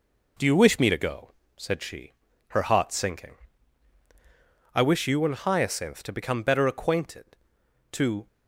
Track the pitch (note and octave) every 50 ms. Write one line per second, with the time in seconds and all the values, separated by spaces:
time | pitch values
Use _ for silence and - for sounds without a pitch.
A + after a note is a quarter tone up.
0 | _ _ _ _ _ _ _ - D3+ C#3 C#3 F3 A#3 A3 - - C3+ G#2+ F2+ D#2
1 | - E2 C#2+ C2 - _ _ _ _ _ _ - - - G2 - - - - C#2+
2 | A#1+ - _ _ _ _ _ _ _ _ - G#2+ F#2 - A2+ G2 E2+ - - -
3 | - G2 E2 - - - - _ - _ _ _ _ _ _ _ _ _ _ _
4 | _ _ _ _ _ _ _ _ _ _ _ _ _ _ _ A#2+ B2+ C#3 E3+ -
5 | - C3 C3+ D3 D#3+ D#3 C3+ - - F#3 F#3+ F3+ B2+ G2 - - - D#2 C#2 -
6 | - - G2 G2+ - - B2+ A#2 G#2+ C3+ C3+ C3 C#3 C3 B2 - - - D#3+ E3+
7 | D3+ - - A#2+ - _ _ _ _ _ _ _ _ _ _ _ _ _ - -
8 | C#3 B2 G#2+ G2+ A2+ _ _ _ _